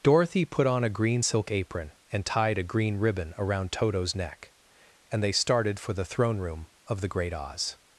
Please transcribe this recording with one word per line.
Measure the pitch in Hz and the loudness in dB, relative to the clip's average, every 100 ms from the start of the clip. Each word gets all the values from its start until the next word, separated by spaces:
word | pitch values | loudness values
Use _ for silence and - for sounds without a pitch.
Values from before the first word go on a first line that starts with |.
Dorothy | 143 156 170 190 | 8 6 6 2
put | 165 - | 0 2
on | 131 127 | 2 4
a | 120 | 0
green | 98 110 120 | 2 2 2
silk | 120 113 - | 2 0 0
apron | 101 92 90 78 - _ | -2 -2 -8 -10 -16 _
and | 104 | -4
tied | 95 113 110 101 | -2 0 0 0
a | |
green | 90 113 110 101 | 0 0 0 2
ribbon | 110 95 82 82 | 0 0 -6 -4
around | 98 98 92 | -2 0 -2
Toto's | - 113 95 90 95 | -2 0 0 -2 -4
neck, | 82 - - _ _ _ - _ _ | -6 -8 -20 _ _ _ -20 _ _
and | 110 | -2
they | 104 | 0
started | 98 - 123 104 101 | 0 2 2 2 -4
for | - | -6
the | 98 92 | -4 -4
Throne | - 117 104 | 0 0 0
Room | 87 80 80 _ - | -4 -8 -12 _ -8
of | 104 | -4
the | 98 | -2
Great | 95 87 | -2 -4
Oz. | 82 69 - - - _ | -4 -8 -8 -8 -8 _